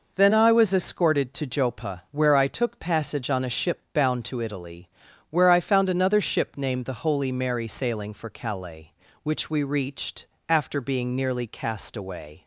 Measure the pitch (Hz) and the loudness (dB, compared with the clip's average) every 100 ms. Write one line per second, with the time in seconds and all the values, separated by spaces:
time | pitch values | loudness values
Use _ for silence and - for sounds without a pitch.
0 | _ - 202 220 226 226 220 185 - - | _ 2 4 6 6 6 4 2 -2 0
1 | 165 143 135 - 143 143 127 - 107 90 | 2 2 -2 -4 -4 0 0 -2 -8 -8
2 | _ 143 151 143 135 - 240 _ 175 160 | _ 0 4 4 2 0 -2 _ -2 -2
3 | 147 147 127 131 127 - 180 151 _ 156 | 0 -4 -2 -2 -2 -2 -2 -4 _ 0
4 | 135 123 117 123 113 98 87 85 87 _ | 0 0 -4 -6 -6 -6 -10 -12 -16 _
5 | - _ _ 165 180 175 - 196 190 180 | -20 _ _ 2 4 4 4 2 4 2
6 | 185 208 - - - - 135 127 123 123 | 2 2 2 -2 -2 -2 -2 -2 -4 -2
7 | 160 143 135 127 127 120 113 - 127 110 | 0 0 0 -2 -2 -2 -4 -4 -2 -2
8 | 104 104 110 - 117 98 90 80 78 _ | -6 -8 -12 -6 -6 -4 -6 -12 -18 _
9 | _ _ 147 156 - 156 139 143 135 - | _ _ -4 -4 -2 -2 0 -2 -2 -6
10 | - - - _ - 160 - 143 123 131 | -12 -12 -20 _ 0 0 0 -4 -2 -2
11 | 123 127 131 123 120 - 120 110 - 110 | 0 -2 0 -2 -4 -4 -4 -4 -8 -8
12 | 95 87 76 76 | -8 -8 -10 -16